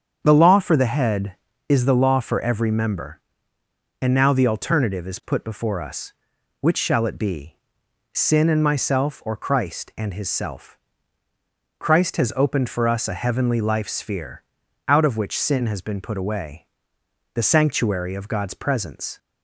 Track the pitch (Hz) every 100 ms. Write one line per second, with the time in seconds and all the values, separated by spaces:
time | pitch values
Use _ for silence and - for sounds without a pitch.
0 | _ _ 151 151 170 196 - 151 123 135
1 | 120 104 98 - _ _ _ 139 123 127
2 | 131 131 - 107 117 110 113 110 110 92
3 | 73 78 _ _ _ _ _ _ _ _
4 | 127 131 135 131 123 110 - 160 120 95
5 | 90 92 - 135 - 107 113 95 71 -
6 | - _ _ _ _ _ 156 - - 123
7 | 113 67 104 80 71 _ _ _ _ _
8 | _ - - 151 165 156 151 147 - 131
9 | 143 - 110 110 - 139 101 - - -
10 | 107 92 98 - 90 65 - _ _ _
11 | _ _ _ _ _ _ _ _ - 160
12 | 185 - 127 - 143 143 123 - 117 117
13 | - 95 123 120 123 117 107 110 107 -
14 | - 98 69 - _ _ _ _ - 147
15 | 151 110 101 - - 135 117 101 110 101
16 | - 98 95 107 78 76 _ _ _ _
17 | _ _ _ - - 156 151 - 110 92
18 | 90 95 104 107 101 - - 131 95 -
19 | - - _ _